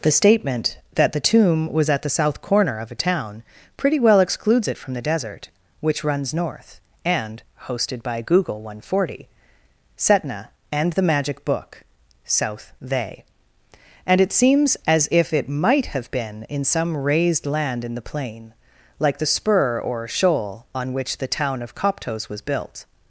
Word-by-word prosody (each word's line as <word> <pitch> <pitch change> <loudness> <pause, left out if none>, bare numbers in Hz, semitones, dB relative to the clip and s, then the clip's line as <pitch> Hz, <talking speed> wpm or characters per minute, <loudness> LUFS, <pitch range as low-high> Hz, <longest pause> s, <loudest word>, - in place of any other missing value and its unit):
The 155 - +3
statement 150 - +4 0.2
that - - +3
the 150 - -1
tomb 165 -5 +4
was 155 -1 +1
at 145 -2 +2
the 150 - -4
south 150 +1 0
corner 195 - +2
of 110 0 -9
a - - -13
town 115 -12 -2 0.3
pretty 285 +2 +2
well 220 -5 +7
excludes 215 +5 +2
it - - -3
from 130 - -9
the 120 - -5
desert, 135 -7 -4 0.3
which 155 0 -1
runs 140 -3 -2
north 165 - -6 0.3
and 115 -11 -2 0.2
Hosted 125 0 -3
by 115 -1 -4
Google 165 - +1
one 105 -1 -11
hundred 105 - -18
forty 195 0 -2 0.7
SETNA 140 - +1 0.2
AND 155 +4 0
THE 190 - +1
MAGIC 145 -5 0
BOOK - - -4 0.4
south 105 0 -1
they. 130 -5 -5 0.8
And 185 0 +5
it 190 0 +3
seems 275 +2 +5
as 160 -1 +5
if 170 -1 +3
it 150 -4 +1
might 235 - +2
have 130 -6 -6
been 110 -3 -6
in 145 -1 -3
some 165 +3 +1
raised 155 +4 +1
land 140 -5 -2
in 120 - -7
the 120 - -7
plain, 115 -4 -9 0.4
like 145 -1 0
the 155 - -1
spur 145 - +2
or 115 -2 -5
shoal 115 - 0
on 130 0 -4
which 130 -1 -4
the 130 - -4
town 135 -2 -2
of 120 - -11
Koptos 125 - -3
was 105 0 -9
built. - - -6
145 Hz, 170 wpm, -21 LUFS, 120-175 Hz, 0.8 s, well